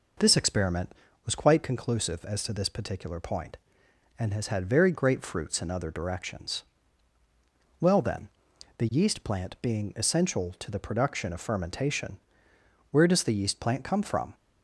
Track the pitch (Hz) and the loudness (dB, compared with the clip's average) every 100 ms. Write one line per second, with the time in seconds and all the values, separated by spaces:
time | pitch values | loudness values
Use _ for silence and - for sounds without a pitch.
0 | _ - 214 - - - 95 87 90 - | _ 2 4 6 4 2 2 0 -4 -10
1 | _ _ - - 147 160 - 123 - 113 | _ _ -8 4 6 6 2 -4 0 -2
2 | - 82 - 104 - 101 95 - 101 95 | -2 -6 -6 -6 -4 -4 -4 -4 -6 -8
3 | - 85 - 95 67 - _ _ _ _ | -6 -8 -4 -6 -6 -16 _ _ _ _
4 | _ - 113 104 104 101 92 135 185 156 | _ -6 -4 -2 -2 -4 2 4 4 4
5 | 131 131 - 90 76 - 85 92 80 80 | 2 2 -2 -6 -4 -6 -4 -4 -4 -4
6 | 87 90 - - - - - _ _ _ | -4 -4 -8 -12 -8 -10 -10 _ _ _
7 | _ _ _ _ _ _ _ _ 170 196 | _ _ _ _ _ _ _ _ 4 4
8 | 107 85 101 _ _ _ - - 113 120 | 2 -4 -10 _ _ _ -20 -2 0 2
9 | 208 - - 95 92 - 127 110 104 - | 2 0 -4 -4 -4 -6 -4 -2 -4 -2
10 | 110 165 180 107 87 - - 101 - 110 | 0 2 2 0 -4 -8 -8 -8 -2 0
11 | 139 - 92 87 - 104 87 - 139 - | 0 0 -6 -6 -4 -2 -4 -4 -2 -2
12 | - 98 _ _ _ _ _ _ _ 143 | -6 -12 _ _ _ _ _ _ _ 4
13 | 170 180 - 104 98 - 117 135 - 202 | 6 4 2 0 0 0 -2 -2 0 -2
14 | 202 82 65 - _ _ | 0 -2 -2 -12 _ _